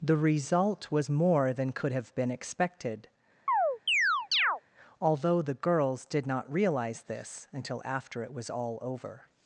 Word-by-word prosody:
The 160 +1 +4
result 160 +6 +2
was 150 -1 +1
more 145 -4 +4
than 130 0 -2
could 145 +1 -2
have 125 -4 -5
been 125 -1 0
expected, 125 -5 -4 1.9
although 170 +1 +3
the 145 -4 -3
girls 135 -4 +1
did 150 -5 -2
not 130 0 -4
realize 140 - 0
this - - -10
until 130 -2 -7
after 130 -2 -5
it - - -10
was 120 -2 -9
all 120 -1 -5
over. 125 0 -9
135 Hz, 140 wpm, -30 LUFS, 125-160 Hz, 1.9 s, The